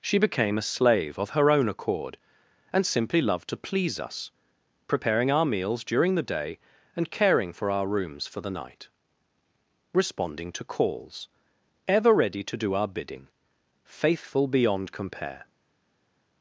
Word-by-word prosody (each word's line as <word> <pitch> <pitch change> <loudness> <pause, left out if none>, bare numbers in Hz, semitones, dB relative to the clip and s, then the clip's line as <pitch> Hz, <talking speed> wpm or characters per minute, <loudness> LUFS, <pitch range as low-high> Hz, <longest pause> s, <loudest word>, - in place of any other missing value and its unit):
She 205 - +2
became 120 - +2
a 110 - -2
slave 110 - +3
of 100 +1 -3
her 145 0 +5
own 140 -6 +4
accord, 100 - -4 0.6
and 190 +1 +3
simply 130 +4 +2
loved - - -1
to - - -4
please 190 -4 -2
us, - - -7 0.6
preparing 115 +4 +1
our 155 +4 +4
meals 115 -2 -1
during 170 +12 +2
the 165 - +1
day, 120 - -5 0.4
and 170 -1 -3
caring 190 - +3
for 100 - -3
our 100 -1 0
rooms 90 -8 -3
for - - -9
the - - -6
night; - - -10 1.1
responding 90 - -1
to - - -7
calls; - - -3 0.6
ever 215 +4 +7
ready 100 - +2
to 115 - -6
do 105 -4 -1
our 105 +2 +1
bidding; 70 -8 -10 0.6
faithful 150 -3 0
beyond 115 -8 +1
compare. 95 -3 -9
115 Hz, 145 wpm, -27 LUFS, 100-160 Hz, 1.1 s, ever